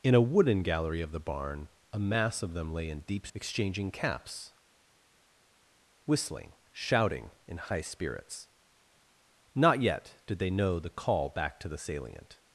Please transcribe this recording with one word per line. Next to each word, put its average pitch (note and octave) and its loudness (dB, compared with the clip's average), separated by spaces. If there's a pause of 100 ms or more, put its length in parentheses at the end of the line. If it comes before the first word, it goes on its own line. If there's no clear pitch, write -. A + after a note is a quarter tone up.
In C3 8
a A#2+ 10
wooden A#2+ 6
gallery E2 0
of D#2 -4
the D#2+ -6
barn D2 -6 (240)
a G#2+ -4
mass A2 2
of F2 -6
them D#2+ -4
lay E2 -4
in D2+ -6
deep G2+ -6
exchanging G2 -4
caps, - -8 (1500)
whistling, - -2 (180)
shouting, F2 0 (140)
in E2+ -10
high E2+ -4
spirits. - -8 (1040)
Not C#3 6
yet G2+ 0 (120)
did F#2+ -4
they F#2 0
know F#2+ 2
the E2 -8
call D#2+ -2
back D2+ -6
to - -10
the D2+ -8
salient. A#1 -10 (160)